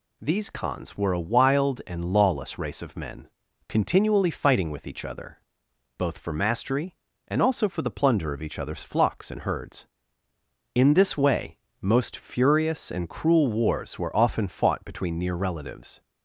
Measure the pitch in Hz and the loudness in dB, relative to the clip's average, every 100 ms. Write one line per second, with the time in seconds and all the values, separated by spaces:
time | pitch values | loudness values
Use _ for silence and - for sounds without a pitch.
0 | _ _ 113 196 202 - 73 60 - - | _ _ -2 -2 -4 -6 -6 -6 -10 -2
1 | 101 90 85 120 131 139 139 127 - 85 | 0 0 0 2 4 4 0 -2 -8 -6
2 | 85 101 98 73 67 - 78 - 80 - | 2 4 4 2 -6 -6 -6 -6 -8 -8
3 | 67 55 - _ _ _ - 110 101 185 | -10 -10 -16 _ _ _ -4 -2 2 2
4 | 214 208 180 - 147 120 82 73 73 - | 4 2 0 0 0 2 0 -6 -8 -10
5 | 67 64 - - _ _ _ _ _ - | -10 -10 -12 -18 _ _ _ _ _ -4
6 | 87 - - 78 101 120 - 135 175 _ | -4 -2 -4 0 0 -2 -2 -4 -4 _
7 | _ _ _ 107 214 247 196 - 120 - | _ _ _ 0 2 2 -2 0 -4 0
8 | 139 110 80 69 78 - 71 78 - 160 | 2 2 0 -4 -6 -6 -6 -6 -4 0
9 | 147 - - 60 101 73 64 - - _ | 0 0 -12 -6 -4 -4 -6 -14 -20 _
10 | _ _ _ _ _ _ _ 123 135 151 | _ _ _ _ _ _ _ 4 6 6
11 | 196 - 139 104 - - _ _ 98 120 | 4 4 2 2 -4 -16 _ _ 2 2
12 | - - - - 131 151 156 156 - 90 | 2 -12 -8 0 2 2 0 -4 -4 -4
13 | 85 - 160 170 139 107 110 73 - - | -6 -2 2 4 4 2 2 0 -4 -4
14 | 87 104 117 - 98 - 104 73 - - | -2 2 2 2 -4 0 0 0 -8 -6
15 | 90 85 90 87 95 82 69 53 - - | -4 -2 -2 -2 -4 -4 -8 -12 -14 -18
16 | _ _ | _ _